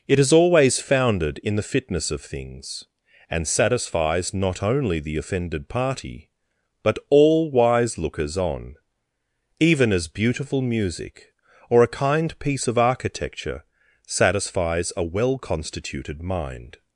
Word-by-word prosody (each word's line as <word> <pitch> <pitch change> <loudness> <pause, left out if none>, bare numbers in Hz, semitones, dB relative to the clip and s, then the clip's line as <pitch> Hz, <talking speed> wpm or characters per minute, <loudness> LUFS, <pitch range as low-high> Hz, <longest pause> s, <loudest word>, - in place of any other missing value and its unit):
It 140 0 +4
is 140 +1 +5
always 160 -5 +6
founded 110 - 0
in 105 -1 -3
the 105 - -2
fitness - - -3
of - - -6
things, 65 0 -11 0.4
and 80 -1 -4
satisfies 85 +4 0
not 95 -2 -3
only 105 - 0
the 75 +1 -7
offended 85 -3 -6
party, 125 - -5 0.5
but 110 0 +1
all 155 +2 +6
wise 120 -2 +3
lookers 75 +5 -5
on, 65 -10 -4 0.8
even 155 -9 +4
as 85 -3 -1
beautiful 125 - -2
music 115 -8 -5 0.4
or 120 0 +7
a - - +4
kind 150 +5 -1
piece 140 -3 -3
of 120 -2 -2
architecture 120 +1 -2 0.4
satisfies 85 0 0
a - - -1
well 105 +10 -1
constituted 80 - -8
mind. 75 -10 -8
105 Hz, 125 wpm, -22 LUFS, 80-130 Hz, 0.8 s, or